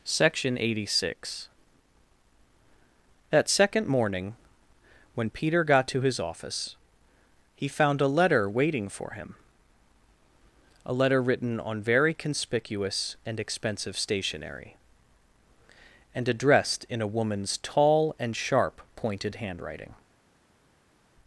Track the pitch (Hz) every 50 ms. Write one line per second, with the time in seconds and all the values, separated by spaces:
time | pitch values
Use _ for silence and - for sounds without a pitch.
0 | _ - - - 156 160 - - - 131 123 123 - 113 113 107 104 - - -
1 | 95 85 - _ - - - - - - _ _ _ _ _ _ _ _ _ _
2 | _ _ _ _ _ _ _ _ _ _ _ _ _ _ _ _ _ _ _ _
3 | _ _ _ _ _ _ - 151 - - - - 196 202 - 220 214 - 135 127
4 | 113 101 95 92 92 101 117 _ _ _ _ _ _ _ _ _ _ _ - -
5 | _ _ _ - 113 107 - - 156 156 160 175 165 151 143 131 131 - - 131
6 | 127 135 120 - 92 82 85 - - - - - - - - _ _ _ _ _
7 | _ _ _ _ _ _ _ _ _ _ _ - 143 139 - - 156 143 143 139
8 | 143 139 139 160 180 180 160 117 101 101 101 120 143 165 160 123 101 98 - -
9 | - - - - 85 - - - _ _ _ _ _ _ _ _ _ _ _ _
10 | _ _ _ _ _ _ _ _ _ _ _ _ _ _ _ _ _ - 127 127
11 | 131 131 135 131 123 127 123 - 123 120 117 110 - 107 110 107 104 117 117 131
12 | 151 160 160 - - 151 143 - - - - 113 - - 110 101 98 98 - -
13 | - - - - _ 117 113 107 107 - - - - 113 101 - - 104 92 -
14 | - - 110 98 92 - - 78 76 76 71 64 65 - - _ _ _ _ _
15 | _ _ _ _ _ _ _ _ _ _ _ _ _ - - - - - - _
16 | _ _ _ 127 123 123 120 113 127 143 139 110 92 - - - - _ 127 117
17 | 110 104 107 113 113 107 104 101 98 98 - - - - - 147 147 151 151 156
18 | 156 156 - - 127 117 113 - - - 135 127 101 80 - - - _ _ -
19 | - 113 98 92 - 107 101 - 117 95 90 - 76 78 78 - - - - -
20 | _ _ _ _ _ _ _ _ _ _ _ _ _ _ _ _ _ _ _ _
21 | _ _ _ _ _